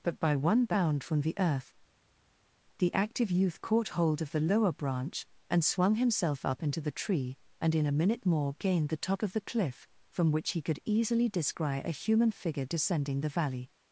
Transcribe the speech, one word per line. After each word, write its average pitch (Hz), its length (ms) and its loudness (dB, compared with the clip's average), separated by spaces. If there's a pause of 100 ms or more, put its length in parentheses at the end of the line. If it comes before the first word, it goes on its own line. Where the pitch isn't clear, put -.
But 165 160 -2
by 151 160 2
one 185 300 2
bound 165 380 0
from 151 180 0
the 156 160 -2
earth, 156 380 -2 (1000)
the 180 160 2
active 208 380 0
youth 185 300 2
caught 220 300 0
hold 156 300 2
of 151 120 -4
the 151 80 0
lower 190 320 2
branch, 131 540 -4 (220)
and 175 160 2
swung 196 300 2
himself 214 500 0
up 135 160 -2
into 151 200 -2
the 143 100 -4
tree, 135 480 -4 (220)
and 165 120 2
in 156 140 2
a 143 60 0
minute 180 340 0
more 147 320 0
gained 175 300 0
the 156 80 -2
top - 260 -4
of 190 100 -4
the 220 100 -2
cliff, 180 440 -4 (240)
from 165 220 2
which 156 180 -2
he 165 120 -4
could - 220 -2
easily 233 440 0
descry 151 500 -2
a - 120 -4
human 220 420 2
figure 143 340 -4
descending 139 540 -2
the 151 80 -2
valley. 131 420 -2 (200)